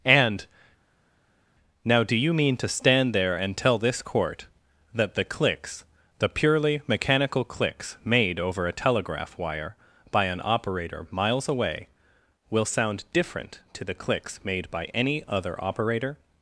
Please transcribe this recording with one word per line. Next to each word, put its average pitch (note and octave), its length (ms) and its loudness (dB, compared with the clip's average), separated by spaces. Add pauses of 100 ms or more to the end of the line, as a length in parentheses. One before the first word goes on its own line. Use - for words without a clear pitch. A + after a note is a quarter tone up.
"And, B2+ 420 4 (1400)
now, A#2 180 6
do A2+ 140 2
you D3+ 160 2
mean C#3+ 240 2
to - 100 -4
stand C3 480 2
there F#2 220 2
and F#2+ 200 -2
tell B2 220 2
this - 240 0
court - 440 -2 (460)
that A2 220 0
the G2 100 0
clicks - 600 -2 (340)
the - 100 2
purely D3+ 580 2
mechanical C3+ 560 2
clicks - 640 -6
made G#2 340 2
over F2+ 280 -2
a F2 60 -2
telegraph F2 640 -2
wire D#2 380 -6 (360)
by G2+ 140 2
an F2+ 200 -2
operator F2 640 -4
miles A2+ 380 0
away A2+ 400 -2 (600)
will A2 160 2
sound G#2+ 480 -2
different - 480 -4 (120)
to - 100 -12
the F2+ 120 -6
clicks - 480 -4
made F#2 280 -4
by E2+ 160 -4
any C3+ 380 -2
other F#2+ 380 -4
operator?" A#2 560 -4 (240)